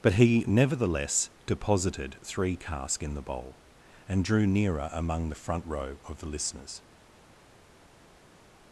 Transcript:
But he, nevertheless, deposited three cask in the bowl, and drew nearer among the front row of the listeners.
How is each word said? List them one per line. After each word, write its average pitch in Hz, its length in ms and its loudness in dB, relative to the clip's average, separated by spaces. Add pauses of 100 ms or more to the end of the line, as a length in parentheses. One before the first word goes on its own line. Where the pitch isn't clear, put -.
But 107 120 4
he, 117 340 6
nevertheless, 104 800 2 (160)
deposited 90 760 -2
three 92 340 -2
cask - 460 -6
in 73 120 -6
the 71 80 -8
bowl, 64 380 -10 (480)
and 95 160 2
drew 107 220 4
nearer 95 460 2
among 82 360 -2
the 76 60 -6
front 85 320 -6
row 71 340 -8 (100)
of 76 100 -12
the 80 100 -12
listeners. 73 540 -10 (1900)